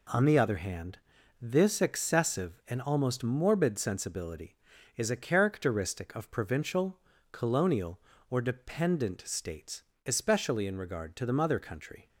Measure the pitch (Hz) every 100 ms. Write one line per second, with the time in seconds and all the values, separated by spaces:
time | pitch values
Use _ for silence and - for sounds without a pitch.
0 | - 120 143 151 110 95 95 87 87 -
1 | _ _ _ _ 120 135 208 - 180 -
2 | - 160 160 - 87 - - 123 131 147
3 | 135 123 117 139 180 214 143 104 - 98
4 | - 90 85 80 80 _ _ - - -
5 | 113 123 - 175 208 - 139 107 92 -
6 | 92 113 - - 98 131 156 185 190 185
7 | _ _ _ - 117 127 185 123 85 90
8 | _ _ _ 123 123 127 - - 170 170
9 | 110 90 - - - 78 - - _ _
10 | - 120 - 208 - 113 98 95 90 87
11 | 78 - 120 131 160 113 - 78 - -
12 | _ _